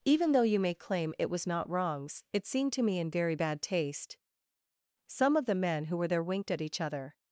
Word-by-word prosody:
Even 310 +3 +5
though 265 -3 +7
you 215 -3 +4
may 180 -2 +1
claim 170 -2 -3
it - - +1
was 175 0 -3
not 170 -2 -2
wrongs, 160 -5 -3
it 205 0 -1
seemed 270 0 0
to 255 - 0
me 200 -6 +2
in 165 -1 -3
very 170 -2 +1
bad 155 -2 -2
taste. 170 - -3 0.9
Some 275 +3 +3
of 305 -5 +2
the 205 -4 +2
men 165 -5 0
who 175 +2 -2
were 175 0 0
there 170 -1 +2
winked 190 +3 -3
at 170 -3 -1
each 155 +3 -4
other. 145 -3 -5
175 Hz, 230 wpm, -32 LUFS, 160-210 Hz, 0.9 s, though